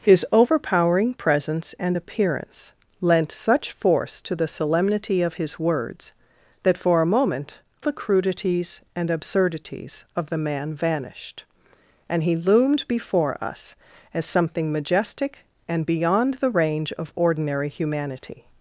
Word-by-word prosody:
His 190 -5 +7
overpowering 220 - +4
presence 155 - 0
and 180 0 -1
appearance 175 - -3 0.3
lent 165 -3 +4
such 235 +6 +1
force - - 0
to 185 - -4
the 165 -2 -1
solemnity 185 +6 +1
of 170 -2 0
his 160 -1 -5
words 165 -2 -3 0.5
that 185 -1 +3
for 175 -2 +3
a 165 +3 +2
moment 150 - 0 0.2
the 295 - -1
crudities 185 -5 0
and 170 -1 -2
absurdities 165 0 -2
of 170 -4 -3
the 165 - -2
man 150 0 -3
vanished, 155 -4 -5 0.7
and 170 -1 0
he 170 -1 +2
loomed 235 - +4
before 235 -1 0
us - - -8 0.4
as 165 -1 -1
something 165 -3 +1
majestic 200 - -1 0.2
and 165 -2 -2
beyond 185 +11 +2
the 265 0 0
range 155 -5 0
of 160 -2 -9
ordinary 155 -4 0
humanity. 145 -4 -6
170 Hz, 130 wpm, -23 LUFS, 155-195 Hz, 0.7 s, His